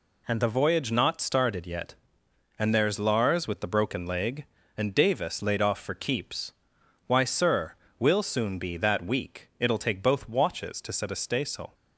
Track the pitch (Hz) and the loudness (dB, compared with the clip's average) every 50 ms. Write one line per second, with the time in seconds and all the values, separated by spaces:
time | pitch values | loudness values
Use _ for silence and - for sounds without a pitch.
0 | _ _ _ _ _ - 117 110 120 113 110 127 143 156 170 165 139 113 113 120 | _ _ _ _ _ -4 0 0 0 2 2 2 2 4 2 2 0 0 2 4
1 | 127 151 - - - - - 131 131 120 104 90 80 87 85 85 85 - - _ | 4 2 2 -2 -6 0 2 2 2 2 0 -4 -6 -4 -6 -6 -6 -8 -14 _
2 | _ _ _ _ _ _ _ _ _ _ _ - 107 107 110 110 107 104 104 101 | _ _ _ _ _ _ _ _ _ _ _ -2 0 2 4 4 2 2 0 0
3 | 104 107 107 110 120 135 165 175 156 - 101 - - 90 98 107 107 - - 90 | 0 2 4 4 4 2 2 0 -2 -4 -4 -4 -4 0 2 0 0 0 -2 -6
4 | 87 87 90 90 95 117 135 151 - _ _ _ _ _ _ - 107 104 95 - | -4 -4 -2 -2 -2 -4 -4 -8 -14 _ _ _ _ _ _ -4 -4 2 4 4
5 | 165 202 175 123 87 82 - - 107 104 104 101 104 104 101 - - - 92 - | 4 4 2 -2 -4 -6 -4 -2 0 0 2 2 2 2 0 -2 -6 -8 -8 -6
6 | - - 135 101 - _ - - - - _ _ _ _ _ _ _ _ _ _ | -4 -4 -4 -4 -4 _ -12 -12 -12 -12 _ _ _ _ _ _ _ _ _ _
7 | _ - 127 127 131 123 - - 175 170 135 98 80 - - _ _ _ _ _ | _ 0 2 2 2 0 0 2 2 4 4 2 0 -4 -10 _ _ _ _ _
8 | 113 139 180 208 202 - - 135 113 101 95 90 90 90 85 82 95 107 104 98 | 2 4 4 2 0 -2 -2 -2 -2 -2 -2 -4 -4 -4 -2 0 2 2 2 0
9 | 87 90 127 135 - - _ - - _ _ _ 120 120 113 107 - 117 104 95 | 0 -2 -2 -2 -2 -6 _ -20 -20 _ _ _ 0 0 0 0 0 -2 -2 2
10 | 95 127 139 - - - 113 127 147 185 - - - - - - - - - - | 2 2 2 2 -4 -4 0 2 2 2 0 -6 -10 -8 -10 -10 -10 -8 -6 -6
11 | 107 95 98 - - - 120 123 147 - - - 82 - _ _ _ _ _ | -4 -4 -4 -6 -4 -2 -2 -2 -2 -4 -8 -10 -10 -14 _ _ _ _ _